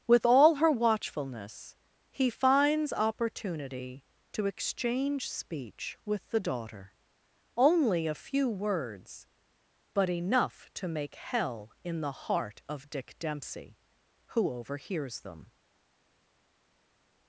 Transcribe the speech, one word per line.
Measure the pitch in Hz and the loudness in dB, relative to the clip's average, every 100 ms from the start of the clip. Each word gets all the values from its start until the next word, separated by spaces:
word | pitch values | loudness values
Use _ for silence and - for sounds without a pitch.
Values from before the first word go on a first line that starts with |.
| - | 6
With | 233 | 6
all | 233 254 311 | 8 8 8
her | 277 320 | 8 4
watchfulness | 240 233 220 - - 135 120 104 - - _ _ _ _ | 4 4 2 -2 -6 -4 -6 -8 -12 -20 _ _ _ _
he | - 262 | -2 -2
finds | - 262 277 294 311 302 | 2 4 4 4 0 -2
opportunity | - 220 - 226 - 202 160 139 127 127 127 _ _ _ | 0 -2 0 -4 -4 -6 -4 -6 -8 -8 -12 _ _ _
to | - | -4
exchange | 196 - - - 240 247 277 285 - | -4 -4 -8 -4 -2 -2 -2 -2 -6
speech | - - 156 117 - - - | -10 -8 -8 -8 -10 -12 -10
with | 208 208 _ | -4 -4 _
the | 226 | -4
daughter | 180 127 113 101 98 _ _ _ _ _ _ | -2 -4 -6 -12 -16 _ _ _ _ _ _
only | - 269 349 262 175 160 | 4 4 6 4 2 0
a | |
few | 151 - 277 269 | -4 -2 0 0
words, | 196 208 185 123 101 101 - - _ _ _ _ _ _ | -2 -2 -2 -2 -8 -14 -20 -20 _ _ _ _ _ _
but | 202 185 | 0 0
enough | 175 175 247 139 - - | 0 0 2 0 -4 -16
to | - 175 | -8 -4
make | 160 147 | -4 -6
hell | - - 240 156 113 107 _ | -10 -4 -2 -2 -4 -12 _
in | 175 165 | -6 -4
the | 147 127 | -4 -6
heart | - 185 107 - - | -2 -2 -2 -10 -10
of | 147 - | -10 -6
Dick | 139 - - | -10 -10 -8
Dempsey, | 160 151 - - 71 - _ _ _ _ _ | -6 -4 -8 -12 -14 -20 _ _ _ _ _
who | 240 175 | 0 0
overhears | 123 117 143 - 175 135 - | -4 -6 -8 -6 -6 -6 -10
them. | 98 82 - _ _ _ _ _ _ _ _ _ _ _ _ _ _ _ _ _ | -12 -14 -18 _ _ _ _ _ _ _ _ _ _ _ _ _ _ _ _ _